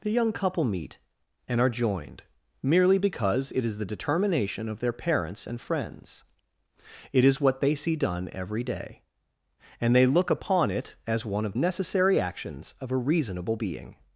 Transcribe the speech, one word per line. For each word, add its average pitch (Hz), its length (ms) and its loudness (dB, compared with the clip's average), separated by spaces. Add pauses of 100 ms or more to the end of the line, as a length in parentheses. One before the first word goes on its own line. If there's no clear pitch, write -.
The 214 100 -2
young 226 220 2
couple 185 300 0
meet, 95 340 -2 (500)
and 120 140 2
are 127 80 4
joined, 107 540 -2 (400)
merely 180 340 6
because 135 540 0
it 131 120 0
is 110 140 -2
the 104 160 -4
determination 147 720 0
of 107 120 -6
their 120 140 0
parents 104 520 -2
and 120 160 -8
friends; - 640 -8 (880)
it 127 100 6
is 135 160 6
what 135 220 2
they 147 140 2
see 160 200 -2
done 92 360 -2
every 107 320 -6
day, 110 400 -8 (760)
and 120 160 4
they 127 120 8
look 160 240 2
upon 156 400 2
it 104 240 -4 (100)
as 113 180 0
one 107 220 -2
of 98 120 -4
necessary 185 640 0
actions 90 600 -6
of 120 120 -6
a 127 120 0
reasonable 113 520 0
being. 80 420 -4 (200)